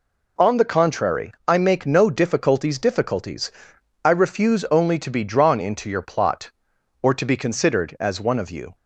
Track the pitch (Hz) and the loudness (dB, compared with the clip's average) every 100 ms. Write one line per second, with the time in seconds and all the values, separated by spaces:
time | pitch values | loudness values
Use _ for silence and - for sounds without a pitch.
0 | _ _ _ - 190 240 226 165 165 - | _ _ _ 2 2 4 0 2 0 0
1 | 98 78 - _ - 175 185 180 143 160 | -2 -2 -6 _ 0 2 2 0 2 4
2 | 214 131 170 139 - 135 156 139 233 - | 4 2 0 2 2 0 0 -2 -2 0
3 | - 95 - - - - - _ _ _ | -2 -4 -6 -10 -12 -14 -20 _ _ _
4 | 156 175 180 - 220 226 - 156 170 165 | 2 4 2 2 0 0 2 2 2 -2
5 | - 123 101 120 156 123 92 104 107 98 | -2 -6 -2 2 2 2 -4 -6 -6 -6
6 | - - 95 - - _ _ _ _ _ | -6 -2 0 -2 -12 _ _ _ _ _
7 | 131 131 123 131 123 110 170 107 82 - | -2 0 -2 -4 -4 -2 -2 0 -4 -4
8 | 104 92 107 123 95 78 73 - | -6 -4 -4 -4 -6 -10 -14 -18